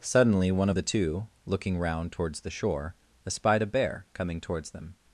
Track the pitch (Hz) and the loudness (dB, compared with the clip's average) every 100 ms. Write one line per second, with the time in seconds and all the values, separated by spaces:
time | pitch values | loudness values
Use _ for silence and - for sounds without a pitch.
0 | - 127 120 98 92 92 98 95 - 113 | 2 4 6 6 4 4 2 2 0 0
1 | 82 85 110 _ - 95 101 90 85 80 | 0 -2 -8 _ -4 -4 -2 -2 0 -2
2 | 85 - 82 76 95 - 110 73 78 - | -4 -4 -4 -4 -10 -4 -2 -2 -6 -12
3 | _ _ - - 110 107 107 131 104 - | _ _ -10 -2 2 2 2 0 -2 -4
4 | - - 90 82 - 85 76 - 80 - | -14 -6 -4 -4 -6 -6 -6 -14 -16 -18
5 | _ | _